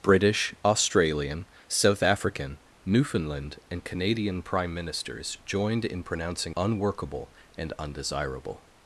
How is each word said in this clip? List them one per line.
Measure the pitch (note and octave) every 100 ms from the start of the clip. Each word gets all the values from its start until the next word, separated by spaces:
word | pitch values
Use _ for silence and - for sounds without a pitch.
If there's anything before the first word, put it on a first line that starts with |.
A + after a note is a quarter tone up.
British, | G2 F#2+ G2+ G#2 - -
Australian, | G#2 G#2+ - G2+ D#2+ D2+ C#2+ D2+ G2 - -
South | - G#2 G2+
African, | F#2 G2+ - - C#2 C#2 - -
Newfoundland, | F#2 A2 C#3+ G#2+ D2+ C#2+ C#2 C#2 _
and | F2
Canadian | - F2+ F#2+ A2+ G#2 F2+
prime | - F#2+ F2
ministers | E2+ E2+ - - - - -
joined | - G2 G#2 A#2
in | - F2+
pronouncing | - E2 E2+ F2 E2+ D#2+
unworkable | G2+ A2 G2+ - D#2+ - D#2+ - - -
and | E2 -
undesirable. | D2 D2 C#2 C#2 C#2+ C2 - - - _